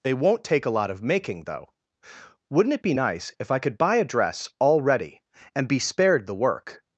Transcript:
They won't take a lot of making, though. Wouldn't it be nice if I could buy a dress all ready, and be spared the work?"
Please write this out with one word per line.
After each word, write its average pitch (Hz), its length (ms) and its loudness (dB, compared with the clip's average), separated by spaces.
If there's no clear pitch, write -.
They 131 100 0
won't 156 300 2
take 151 220 0
a 123 60 0
lot 107 200 0
of 95 120 -10
making, 120 400 -2
though. 73 240 -10
Wouldn't 214 240 4
it 277 80 -4
be 175 120 0
nice 120 480 -2
if 104 120 -6
I 131 80 2
could 127 180 -4
buy 196 200 2
a 214 80 2
dress 107 440 -2
all 147 220 4
ready, 127 400 -2
and 139 120 -2
be 131 120 0
spared 170 480 0
the 101 80 -6
work?" 101 460 -4